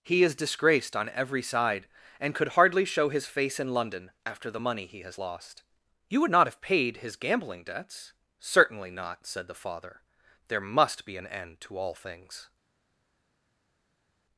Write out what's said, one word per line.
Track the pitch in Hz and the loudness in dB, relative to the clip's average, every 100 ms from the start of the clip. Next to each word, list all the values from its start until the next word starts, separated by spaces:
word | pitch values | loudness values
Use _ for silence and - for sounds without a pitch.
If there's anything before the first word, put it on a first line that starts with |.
He | - 180 | 2 4
is | 175 | 4
disgraced | 131 151 - 156 147 - | 4 -4 4 6 4 2
on | 110 110 | -4 -4
every | 120 131 135 | -4 -2 -2
side, | 123 120 120 101 - - - - | 0 2 2 0 -6 -20 -20 -6
and | 143 | -6
could | - 151 | -2 2
hardly | - 180 180 | 6 6 6
show | 190 - 147 | 0 2 2
his | 143 - | 0 -2
face | 143 139 - | -2 -2 -2
in | 135 | -2
London | 120 117 95 92 _ | 0 -2 -6 -12 _
after | 113 104 120 | -12 -8 -8
the | 110 | -4
money | 120 113 | -2 -2
he | 92 104 | -8 -14
has | 90 87 | -14 -8
lost. | 92 87 - - _ _ _ _ _ | -8 -8 -14 -20 _ _ _ _ _
You | 240 | 0
would | 330 | 4
not | 175 170 | 6 4
have | - | 0
paid | - 185 123 113 | 0 0 0 -4
his | 120 - | -12 -8
gambling | 131 233 147 90 | -2 -2 -2 -12
debts?" | 87 92 185 - - _ _ _ | -10 -10 -10 -16 -18 _ _ _
"Certainly | - 185 - 110 92 | 4 6 6 4 -10
not," | 90 87 87 | -8 -8 -10
said | - 98 90 | -10 -10 -10
the | |
father. | 85 98 85 90 - _ _ _ _ _ | -10 -10 -10 -12 -20 _ _ _ _ _
"There | 107 | -4
must | 98 127 143 - - | 0 2 2 0 -12
be | 95 | -12
an | 92 | -10
end | 101 87 80 | -10 -12 -16
to | - 95 | -12 -6
all | 95 | -6
things." | 82 98 87 92 - - _ _ _ _ _ _ _ _ _ _ _ _ _ _ _ _ _ _ | -6 -12 -14 -16 -18 -18 _ _ _ _ _ _ _ _ _ _ _ _ _ _ _ _ _ _